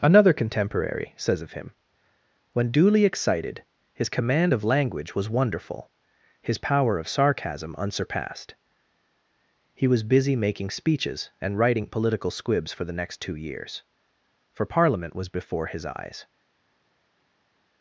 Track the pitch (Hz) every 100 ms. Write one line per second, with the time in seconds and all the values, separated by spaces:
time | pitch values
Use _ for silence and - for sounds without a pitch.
0 | 147 196 202 - 110 113 101 92 80 -
1 | - - - 90 80 - - _ _ _
2 | _ _ _ _ _ 120 120 135 190 214
3 | 202 - - 87 67 - _ _ _ -
4 | 113 - 117 147 175 120 104 139 135 78
5 | 76 - 101 117 127 82 - 55 - _
6 | _ _ _ _ - 113 - 143 127 92
7 | 80 - 143 - 85 76 80 76 101 -
8 | - - 62 - - - _ _ _ _
9 | _ _ _ _ _ _ _ _ 127 120
10 | 107 131 135 127 104 - 98 - - 156
11 | - 67 - _ 95 101 120 113 - 113
12 | 113 107 92 - - 98 80 - 87 87
13 | 85 - - 78 78 65 - - _ _
14 | _ _ _ _ _ - 104 - 165 104
15 | 85 87 92 90 - 85 80 85 80 -
16 | 50 - - _ _ _ _ _ _ _
17 | _ _ _ _ _ _ _ _